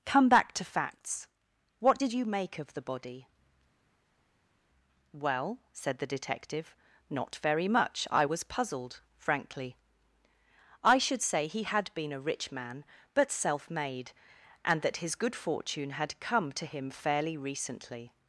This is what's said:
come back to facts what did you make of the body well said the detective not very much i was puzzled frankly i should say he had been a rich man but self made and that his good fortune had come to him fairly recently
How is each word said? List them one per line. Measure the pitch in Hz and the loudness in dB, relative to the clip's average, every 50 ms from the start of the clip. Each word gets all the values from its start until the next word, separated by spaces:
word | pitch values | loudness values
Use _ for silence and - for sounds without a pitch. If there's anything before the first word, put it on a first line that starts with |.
| _ | _
come | - - 277 262 247 | 6 6 8 8 10
back | 247 226 - - - | 8 8 6 4 -6
to | - 180 | -8 -8
facts | - - 170 143 - - _ - - - - - _ _ _ _ _ _ _ _ _ _ _ | -4 -2 -2 -4 -4 -8 _ -10 -10 -8 -8 -10 _ _ _ _ _ _ _ _ _ _ _
what | 214 262 262 | 4 4 4
did | - 277 254 | 6 2 0
you | 220 254 254 | 0 -2 -2
make | 220 202 196 185 180 - - | 0 -2 -2 -2 -4 -6 -10
of | 147 - | -10 -8
the | - 147 | -10 -8
body | 135 - 131 127 - 131 123 131 127 _ _ _ _ _ _ _ _ _ _ _ _ _ _ _ _ _ _ _ _ _ _ _ _ _ _ _ _ _ _ _ _ _ _ _ _ _ | -6 -6 -6 -6 -6 -10 -12 -12 -16 _ _ _ _ _ _ _ _ _ _ _ _ _ _ _ _ _ _ _ _ _ _ _ _ _ _ _ _ _ _ _ _ _ _ _ _ _
well | - 147 143 143 131 127 139 180 240 - _ _ | -12 -2 0 0 0 0 0 -4 -6 -8 _ _
said | _ - - 147 131 - | _ -4 -2 -2 -2 -2
the | 143 135 | -2 -4
detective | 139 135 - - - - - - - 156 160 - - _ _ _ _ _ _ _ | -4 -6 -2 -4 -4 -4 -4 -8 -8 -8 -8 -10 -20 _ _ _ _ _ _ _
not | 156 131 - - - | -4 -4 -4 -6 -8
very | - - 151 151 160 175 | -2 0 0 2 2 2
much | 196 226 - 175 - - - - - | 2 4 2 2 2 -2 -8 -6 0
i | - 135 | 2 2
was | 147 143 160 165 - | 2 2 0 -4 -6
puzzled | _ - - 247 - 156 127 123 123 - - _ _ _ | _ -2 -4 -2 -2 -4 -8 -8 -10 -14 -18 _ _ _
frankly | _ - - 151 135 - _ - 143 131 127 123 _ _ _ _ _ _ _ _ _ _ _ _ _ _ _ _ - - - - _ - | _ 0 0 0 0 -2 _ -10 -10 -10 -10 -12 _ _ _ _ _ _ _ _ _ _ _ _ _ _ _ _ -20 -20 -20 -18 _ 6
i | 208 254 269 | 6 6 6
should | 262 - 277 240 | 6 0 0 0
say | - - - 160 147 | 0 0 2 0 0
he | 156 156 220 | 0 -2 -4
had | 214 - - 214 196 - _ | -4 0 0 0 0 0 _
been | 165 156 147 | -4 -4 -4
a | 143 135 135 | -6 -4 -2
rich | 160 - - - - | -2 -2 -2 -4 -8
man | 139 131 123 120 123 143 147 - - - - _ _ | -6 -8 -8 -8 -10 -12 -14 -18 -20 -20 -20 _ _
but | 285 277 269 | 2 4 4
self | - - - 175 147 143 - - | 2 0 2 0 0 0 -2 -6
made | 165 160 147 139 131 127 127 - - - - - - - - - - _ | -4 -4 -4 -4 -6 -8 -10 -12 -16 -20 -20 -20 -20 -20 -20 -20 -20 _
and | _ - 170 156 | _ 2 2 4
that | 156 135 - - | 2 0 0 0
his | 180 165 - | -6 -6 -2
good | _ 226 247 247 | _ -2 -2 -2
fortune | - - 170 151 - - - - 156 143 139 | -2 -4 -2 -2 -2 -4 -6 -6 -6 -6 -6
had | 139 143 151 147 - _ | -2 -4 -4 -4 -4 _
come | - - 240 233 175 139 | -4 0 0 2 0 0
to | - - 165 | -4 -6 -8
him | 147 - 143 135 135 | -8 -8 -6 -6 -8
fairly | 131 - - 156 147 147 151 160 160 147 | -8 -4 0 0 2 2 0 -2 -4 -4
recently | 135 139 139 - - - 123 - - - 127 117 117 117 _ _ _ | -6 -6 -6 -6 -6 -8 -8 -10 -10 -12 -12 -12 -12 -16 _ _ _